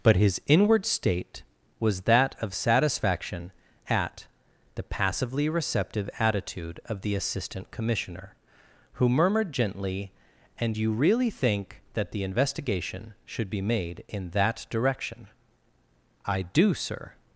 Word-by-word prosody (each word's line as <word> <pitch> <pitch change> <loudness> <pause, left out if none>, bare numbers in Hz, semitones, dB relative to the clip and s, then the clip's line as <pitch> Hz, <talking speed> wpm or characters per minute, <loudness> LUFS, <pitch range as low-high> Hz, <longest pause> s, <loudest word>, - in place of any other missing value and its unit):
But 110 -2 +8
his 100 -1 +3
inward 205 +7 +6
state 90 0 -1 0.4
was 105 -5 +1
that 120 +6 +5
of 110 -4 -4
satisfaction 95 - +1 0.4
at - - -1 0.5
the - - -5
passively 130 +10 -1
receptive 105 - -1
attitude 95 -6 -1
of 110 -5 -6
the 105 0 -1
Assistant 95 -1 -4
Commissioner, 105 -4 -4 0.6
who 125 - +3
murmured 185 - +3
gently: 100 -5 -2 0.5
"And 115 -2 -1
you 110 +1 0
really 215 - +3
think 105 - -1
that - - -2
the 100 - -4
investigation 105 - -2
should 115 -6 -5
be 100 -1 -3
made 95 -5 -2
in 95 -4 -6
that 100 +4 +1
direction?" 130 +3 -2 1.0
"I 95 -2 -1
do, 165 - +4
sir." - - -6
110 Hz, 125 wpm, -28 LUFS, 95-130 Hz, 1.0 s, But